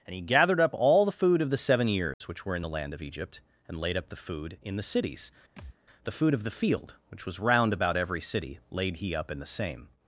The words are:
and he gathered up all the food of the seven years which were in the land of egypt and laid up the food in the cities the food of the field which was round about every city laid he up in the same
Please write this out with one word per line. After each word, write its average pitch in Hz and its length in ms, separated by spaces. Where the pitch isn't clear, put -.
and 90 100
he 92 60
gathered 156 380
up 165 140
all 160 320
the 202 60
food 180 320
of 143 80
the 131 80
seven 120 300
years 90 380
which - 200
were 92 100
in 87 80
the 82 60
land 73 260
of 73 80
egypt - 380
and 85 100
laid 87 200
up 82 100
the - 80
food 80 460
in 98 140
the 104 60
cities - 480
the 110 60
food 156 220
of 110 100
the 110 80
field - 440
which - 180
was 90 120
round 117 340
about 87 240
every 87 240
city 69 380
laid 92 260
he 90 180
up 78 160
in 73 80
the 71 80
same 67 420